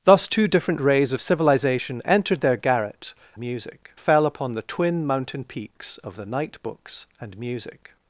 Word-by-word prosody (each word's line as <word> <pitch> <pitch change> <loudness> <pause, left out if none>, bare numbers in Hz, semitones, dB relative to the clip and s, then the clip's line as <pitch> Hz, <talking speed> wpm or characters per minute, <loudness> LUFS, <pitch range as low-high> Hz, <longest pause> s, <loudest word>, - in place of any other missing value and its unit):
Thus 195 +1 +8
two 215 -1 +3
different 180 -4 +1
rays 140 -1 +4
of 130 - -2
civilization 135 -6 +2
entered 190 0 +3
their 130 -2 +3
garret 115 -2 -2 0.2
music 120 -2 -9
fell 155 -1 +4
upon 135 -5 -3
the 110 - -5
twin 170 -2 -2
mountain 135 -1 -3
peaks 110 -3 -11
of - - -13
the 105 -2 -11
night 135 +7 -5
books - - -11
and 100 0 -14
music. 120 -1 -9
135 Hz, 165 wpm, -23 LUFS, 120-165 Hz, 0.2 s, Thus